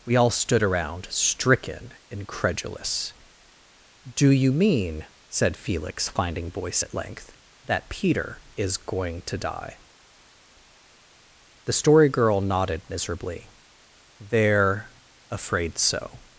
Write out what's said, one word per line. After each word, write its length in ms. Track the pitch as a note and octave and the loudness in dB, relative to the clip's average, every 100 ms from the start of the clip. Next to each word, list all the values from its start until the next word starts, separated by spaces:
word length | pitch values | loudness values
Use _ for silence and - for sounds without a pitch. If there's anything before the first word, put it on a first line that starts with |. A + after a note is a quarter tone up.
We 120 | - | 2
all 160 | A#2+ A#2+ | 4 4
stood 320 | - - A#2 | 4 2 2
around, 440 | G#2 F2+ D2+ F2 - | 4 0 -2 -8 -6
stricken, 800 | - - - B2+ C3 - - A#2 - - | -2 -2 0 2 2 2 -12 -14 -20 -14
incredulous. 1040 | G#2 G2 - G2 - - - - - - - - - - - - - - - B2+ | -12 -10 -2 -2 -2 -8 -8 -6 -4 -6 -12 -20 -20 -20 -20 -20 -20 -20 -20 -12
"Do 140 | - C#3+ | 2 4
you 220 | C3+ C3 | 6 4
mean," 540 | C#3 G#3 C#3 F2+ D#2 - - _ | 4 2 2 0 -6 -10 -20 _
said 260 | - G2 | 0 0
Felix, 540 | F#2 - E2+ F2 - - | 0 -4 -4 -4 -6 -4
finding 400 | - F2 D#2 E2+ | -2 -4 -4 -8
voice 340 | F2+ F2+ - | -8 -4 -4
at 140 | - | -2
length, 400 | - - - - - - - | -6 -8 -14 -18 -20 -20 -20
"that 240 | - - - | -4 -4 -4
Peter 540 | - F#3+ A#2 - - - - | -4 0 0 -4 -12 -14 -6
is 200 | F#2+ - | -4 -4
going 460 | - F#2 F2+ E2+ | -6 -4 -4 -6
to 160 | - - | -8 -6
die?" 400 | E2 G1+ G1+ - - - _ - - - _ - - - - - _ - - _ - - | -6 -8 -12 -16 -20 -20 _ -20 -20 -20 _ -20 -20 -20 -20 -20 _ -20 -20 _ -20 -12
The 80 | - | -4
Story 380 | - D3+ D#3 D3 | 2 6 8 6
Girl 320 | C3 A2+ G2+ | 4 2 2
nodded 400 | G2 F#2 F#2 E2 - | 2 0 0 -4 -6
miserably. 580 | F2 - F2 F#2 E2+ - - - - - - - - | -8 -6 -6 -8 -10 -14 -20 -20 -20 -20 -20 -20 -20
"They're 720 | G#2 A#2 G#2+ G#2 G2 G2+ - - _ _ - | -2 2 4 4 4 0 -6 -20 _ _ -12
afraid 480 | G#2+ - F#2 E2+ - | -10 -4 -2 -2 0
so." 400 | - - - - - | 0 0 -8 -16 -20